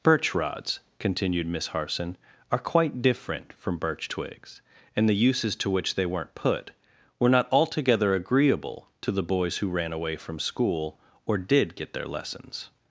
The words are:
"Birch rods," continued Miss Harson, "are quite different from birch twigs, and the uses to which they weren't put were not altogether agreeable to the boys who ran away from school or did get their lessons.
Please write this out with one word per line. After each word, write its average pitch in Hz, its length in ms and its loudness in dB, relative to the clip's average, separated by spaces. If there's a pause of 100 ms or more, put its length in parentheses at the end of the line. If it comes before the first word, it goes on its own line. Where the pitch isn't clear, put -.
"Birch - 300 2
rods," - 460 -4 (180)
continued 90 480 0
Miss 85 220 -4
Harson, 85 500 -6 (340)
"are 127 60 2
quite 151 460 -2
different 120 500 -2
from 90 240 -4
birch 80 320 -4
twigs, - 520 -10 (340)
and 110 120 4
the 107 80 4
uses 113 420 2
to - 120 -2
which 95 240 0
they 92 140 0
weren't 87 260 -4
put - 380 -2 (480)
were 123 100 4
not 127 220 4
altogether 123 640 4
agreeable 95 760 0 (120)
to - 100 0
the 98 100 0
boys 90 380 0
who 101 100 0
ran 85 240 -2
away 80 220 -4
from 80 240 -10
school 82 600 -2 (280)
or 107 100 0
did 95 380 2
get - 180 -10
their 69 140 -6
lessons. - 640 -10 (180)